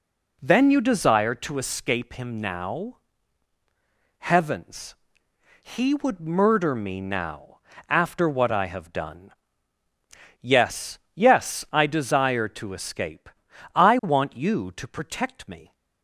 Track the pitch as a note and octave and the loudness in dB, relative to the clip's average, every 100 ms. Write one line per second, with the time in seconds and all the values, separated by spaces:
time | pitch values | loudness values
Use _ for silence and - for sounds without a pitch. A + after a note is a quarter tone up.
0 | _ _ _ _ C3 G#3 C#4 C#4 A#3 A3+ | _ _ _ _ 2 4 6 4 2 2
1 | C#3+ A2 G#2+ A#2+ - C#3 - - - A#2+ | 4 4 2 -4 -8 -8 -8 -8 -4 -4
2 | - - B2 A2+ G#2+ F2 F#2 B2+ A3+ - | -4 -12 -10 -6 -6 -6 -6 -8 -10 -16
3 | _ _ _ _ _ _ _ _ _ _ | _ _ _ _ _ _ _ _ _ _
4 | _ _ - F3 D3+ G2+ - - - - | _ _ 2 2 2 -8 -8 -18 -18 -20
5 | _ _ _ _ _ _ - - C4 C#4+ | _ _ _ _ _ _ -14 -4 -2 0
6 | C#4 F#3 D#3+ E3+ G#3 A3 E3 B2 G2+ F#2+ | -2 -6 -2 4 4 4 0 -2 -4 -6
7 | F#2+ G2 E2+ D2+ - _ _ - - D#3 | -4 -4 -4 -10 -18 _ _ -20 -2 0
8 | F3 - E3+ C3 A#2+ G#2+ F#2 F#2 E2+ F2 | 0 -2 -2 0 0 0 -2 -8 -8 -8
9 | D#2 E2 G2 _ _ _ _ _ _ _ | -6 -12 -20 _ _ _ _ _ _ _
10 | _ - - _ A#2+ C3 A2 - - - | _ -20 -20 _ 4 4 4 -2 -12 -16
11 | _ - A#3+ F#3 - - - D3+ D3+ D#3 | _ 2 4 4 2 -12 -4 0 0 0
12 | B2 C#3+ C3 B2 A2 - G#2+ F#2 - - | 0 0 2 0 -4 -6 -10 -10 -10 -8
13 | F2 D#2 - _ _ - - - F#3 B3 | -8 -8 -20 _ _ -20 -6 4 4 4
14 | F#3+ C#3 C#3 A#2 E3+ G3+ F#2 - - - | 2 0 0 -4 -4 -2 -6 -10 -12 -12
15 | D#3 - B3+ - - E2+ - _ _ _ | -12 -6 -8 -8 -18 -18 -18 _ _ _